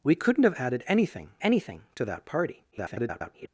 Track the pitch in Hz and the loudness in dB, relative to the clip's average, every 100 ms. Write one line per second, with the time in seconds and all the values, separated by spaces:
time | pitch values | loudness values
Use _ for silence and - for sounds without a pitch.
0 | 143 165 - 247 240 - 127 123 - 208 | 4 4 4 4 4 4 -4 -4 0 2
1 | 196 98 76 _ 208 233 - 85 - - | 2 -2 -16 _ 2 2 0 -16 -18 -6
2 | 107 87 - 151 175 - _ - 92 104 | -6 -6 -6 -4 -4 -6 _ -10 -8 -4
3 | 117 - - _ - | -6 -6 -12 _ -20